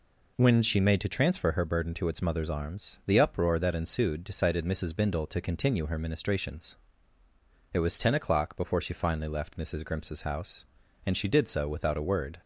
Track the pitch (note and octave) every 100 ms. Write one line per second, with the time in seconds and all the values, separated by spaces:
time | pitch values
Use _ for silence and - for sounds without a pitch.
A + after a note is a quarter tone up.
0 | _ _ _ - B2 A#2 A2 G2+ G2 G2+
1 | F#2+ - D3 F3+ E2+ E2+ E2 E2 E2 E2
2 | E2+ - F2 D#2+ D#2 D2 D2 F#2+ - -
3 | - G2+ D#3 - E2+ E2 F2+ E2 D#2+ -
4 | G#2+ D#2 F2+ - F2 E2+ E2 F#2+ F2 E2
5 | G#2+ E2+ D#2 F2+ - E2 C#3 G#2+ D2+ D#2+
6 | D#2+ D#2 - G2 - D2 - - _ _
7 | _ _ _ _ _ _ _ F2+ E2+ -
8 | A2+ D3 - D#2 D2+ - F2+ F2 - -
9 | E2+ D#2 D#2 D2+ D2+ - D#2 D#2 D#2 D#2+
10 | - D2+ D2+ D2 - - - _ _ _
11 | - F#2 G2 D3 C3 D2+ D2 D2 D2+ D2+
12 | D#2 F#2+ C#2 -